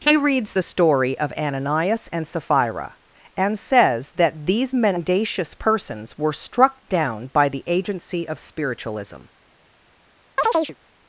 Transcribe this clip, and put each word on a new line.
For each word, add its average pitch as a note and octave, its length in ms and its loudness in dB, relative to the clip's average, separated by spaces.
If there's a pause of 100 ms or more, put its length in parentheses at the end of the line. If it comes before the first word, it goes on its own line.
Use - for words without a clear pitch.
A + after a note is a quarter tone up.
He D4+ 160 4
reads C#4 380 0
the F#3 100 0
story C3+ 560 2
of C#3 180 -2
Ananias D3+ 720 -2
and E3 180 -4
Sapphira, A#2+ 720 -2 (380)
and G3+ 220 0
says C#3+ 540 4
that D#3 340 0
these A3+ 260 0
mendacious F#3+ 840 0
persons A2+ 600 -2
were D3+ 160 0
struck - 560 0
down B2+ 460 -2
by D3 140 4
the C#3 180 -6
agency F3+ 640 -4
of D#3 100 -6
Spiritualism. G#2+ 880 -6 (1800)